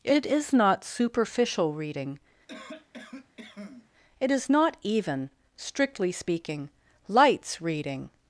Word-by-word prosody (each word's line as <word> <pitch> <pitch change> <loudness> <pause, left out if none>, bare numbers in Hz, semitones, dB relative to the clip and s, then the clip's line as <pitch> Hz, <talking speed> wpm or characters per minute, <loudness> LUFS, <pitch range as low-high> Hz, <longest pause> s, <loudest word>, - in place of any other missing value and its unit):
It 285 +1 +3
is 290 +1 0
not 210 -8 +5
superficial 235 -7 0
reading, 145 -2 -8 2.0
it 265 +1 0
is 265 -1 0
not 305 +2 +4
even, 155 -11 -2 0.3
strictly 270 -10 -2
speaking, 160 -5 -6 0.4
lights 250 -5 +4
reading. 150 -5 -6
195 Hz, 95 wpm, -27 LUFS, -, 2.0 s, not